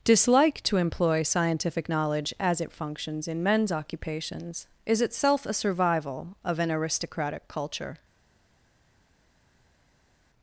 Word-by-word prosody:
Dislike 250 +7 +6
to 200 - +3
employ 165 -2 +2
scientific 165 0 0
knowledge 150 -1 0
as 175 -3 +1
it 165 - -5
functions 155 0 -6
in 165 +1 -4
men's 215 +1 +3
occupations 160 +1 -6 0.2
is 225 +1 +2
itself 275 +5 +2
a - - -3
survival 175 -5 -1
of 175 -2 -1
an 170 -1 0
aristocratic 155 -1 -3
culture. 150 -1 -7
170 Hz, 110 wpm, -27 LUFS, 155-200 Hz, 0.2 s, Dislike